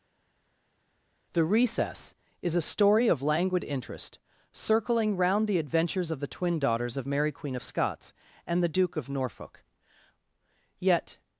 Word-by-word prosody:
The 165 -2 +4
Recess 225 +7 0 0.3
is 175 -1 -1
a 170 - +1
story 215 +3 +5
of 140 -9 +3
languid 175 +5 +1
interest, 135 -4 -6 0.3
circling 220 -1 +1
round 190 +4 +3
the 195 -5 +1
adventures 165 +3 0
of 160 -4 -3
the 145 - -5
twin 175 -2 -1
daughters 120 -2 0
of 135 0 -4
Mary 145 +2 +1
Queen 145 -2 -6
of 125 - -4
Scots - - -3 0.3
and 175 +1 +1
the 175 - +3
Duke 180 +1 +1
of 140 -3 -4
Norfolk. 130 -4 -5 1.1
Yet - - +1
170 Hz, 140 wpm, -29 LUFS, 145-190 Hz, 1.1 s, story